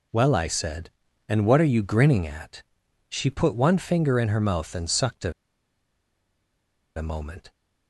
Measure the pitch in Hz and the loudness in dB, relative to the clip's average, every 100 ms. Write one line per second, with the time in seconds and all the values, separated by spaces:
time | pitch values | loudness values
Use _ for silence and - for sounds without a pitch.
0 | _ 110 135 107 82 - 82 78 80 _ | _ 0 2 2 -2 -4 -6 -8 -14 _
1 | _ _ - 107 104 139 160 117 101 104 | _ _ -4 0 4 4 4 0 0 4
2 | 147 113 80 73 - - _ _ _ _ | 4 4 -2 -10 -16 -20 _ _ _ _
3 | _ - 135 - 160 117 143 185 - 175 | _ -4 -4 0 0 2 2 2 0 0
4 | 147 123 113 107 104 87 80 92 85 - | 2 2 2 0 0 -2 -4 -8 -4 -2
5 | 127 - 90 - _ _ _ _ _ _ | -2 -4 -8 -8 _ _ _ _ _ _
6 | _ _ _ _ _ _ _ _ _ - | _ _ _ _ _ _ _ _ _ -10
7 | 78 78 73 92 - _ _ _ | -6 -6 -8 -14 -20 _ _ _